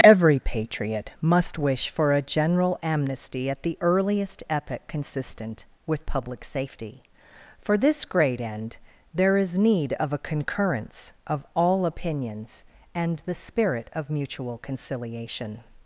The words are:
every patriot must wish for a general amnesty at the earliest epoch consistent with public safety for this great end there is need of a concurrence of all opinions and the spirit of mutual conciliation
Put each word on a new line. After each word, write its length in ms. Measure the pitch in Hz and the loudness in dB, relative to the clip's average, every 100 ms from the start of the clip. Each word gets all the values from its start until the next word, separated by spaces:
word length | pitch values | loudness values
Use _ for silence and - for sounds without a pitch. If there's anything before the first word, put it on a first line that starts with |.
every 360 | 214 202 165 139 | 10 10 8 6
patriot 720 | - 226 220 - 214 220 - - | 2 -2 -4 -4 -4 -4 -6 -2
must 380 | 160 175 175 - | 4 4 2 -2
wish 280 | 143 131 - | 0 0 -4
for 240 | - 147 | 0 2
a 120 | 143 | 2
general 560 | 139 156 156 180 180 180 | 0 0 2 2 0 -2
amnesty 680 | 160 156 139 135 - 131 131 | -2 -2 -2 -4 -8 -6 -4
at 100 | 139 | -4
the 160 | 170 - | -4 -2
earliest 600 | 175 185 196 208 196 - - | 2 2 2 -2 -4 -8 -4
epoch 320 | 151 - 127 - | -4 -4 -10 -6
consistent 800 | 151 139 135 - - 110 110 - _ | -6 -4 -4 -6 -6 -10 -10 -14 _
with 220 | - 151 - | -4 -4 0
public 360 | 139 120 123 | -2 -2 -10
safety 600 | - 139 135 - 107 - _ _ - - - - | -6 -6 -6 -8 -14 -14 _ _ -20 -20 -20 -12
for 160 | - 208 | 0 4
this 260 | 269 302 | 4 2
great 380 | - 180 143 123 | 0 2 2 0
end 360 | 117 107 113 - - - _ | -6 -6 -8 -10 -20 -20 _
there 240 | 160 190 196 | 0 2 2
is 220 | 190 175 | 2 2
need 340 | 220 196 139 | 4 4 0
of 180 | - 143 | -2 -2
a 60 | 143 | -4
concurrence 960 | - 151 143 - 202 123 - - - - - | -2 -4 -2 -2 0 0 -2 -4 -6 -8 -6
of 180 | 147 - | -6 -2
all 300 | - 175 190 | 0 2 2
opinions 800 | 175 - 175 151 120 107 110 - - - - | 0 -2 -4 -2 -4 -6 -10 -12 -14 -20 -10
and 260 | 175 170 165 - | -4 -2 -2 -4
the 80 | |
spirit 560 | - - - 208 120 - | -6 -4 0 0 -2 -6
of 160 | 160 143 | -8 -4
mutual 480 | 151 139 - 123 117 | -4 -4 -6 -8 -8
conciliation 1000 | - 131 - 127 117 117 117 - 110 107 - - | -8 -4 -4 -4 -6 -8 -8 -8 -8 -10 -16 -20